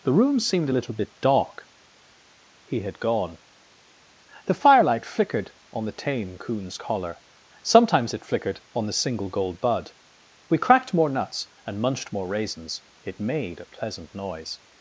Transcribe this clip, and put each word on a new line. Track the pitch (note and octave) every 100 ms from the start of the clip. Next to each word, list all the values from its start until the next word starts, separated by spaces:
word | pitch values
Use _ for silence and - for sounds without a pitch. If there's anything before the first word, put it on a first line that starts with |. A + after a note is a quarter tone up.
The | -
room | D3 C4+ C#4
seemed | - F3+ D3
a |
little | C3 -
bit | A2 G2+ -
dark | C3+ C3+ F2 - - - - - - _ _ _ _ _
he | - B2
had | G2 -
gone. | A2+ A#2 F2 E2 _ _ - - _ - _ _ _ -
The | -
firelight | F3+ C#4 C4 D#3+ A#2
flickered | - - G3+ A#2 F#2 - _
on | A2+ A2
the |
tame | - - C3 F#2+ F#2
coon's | - A2 F#2
collar. | - - G#2+ F2+ E2+ - - _ -
Sometimes | - A3+ A#3 D3 A#2
it | G2+
flickered | - A#2 G2+ F#2+ -
on | A#2 G#2+
the |
single | - C#3+ A2+ G2
gold | G2+ F#2+ F2
bud. | A#2+ G#2+ - - - - _ _ _
We | D#3+
cracked | - F3+ -
more | E3+ D#3
nuts | C3 F#2+ - - -
and | - G2+
munched | B2 C3+ -
more | G#2 F2+
raisins. | G#2 G#2+ - D#2+ - _ -
It | - -
made | G#2 D3+ F#2+ E2+
a |
pleasant | - - A2 G2 D#2+
noise. | G2+ G2 D#2+ D#2+ - - -